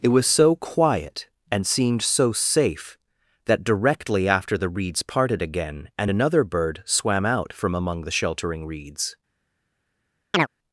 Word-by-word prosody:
It - - +2
was 125 +1 +5
so 155 +4 +6
quiet 160 -2 -1 0.2
and 100 -2 -1
seemed 120 -3 +2
so 125 +2 +3
safe - - +1 0.5
that - - +2
directly 110 -3 +1
after 95 +2 +1
the 95 -1 -3
reeds 90 -2 -3
parted 130 -5 -1
again 80 -3 -7
and 105 0 -2
another 135 - +2
bird 85 -4 -4
swam 100 0 +1
out 125 +3 -1
from 95 -4 -3
among 90 -2 -4
the - - -10
sheltering 80 -2 -3
reeds. 75 -1 -7
100 Hz, 140 wpm, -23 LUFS, 85-125 Hz, 0.5 s, so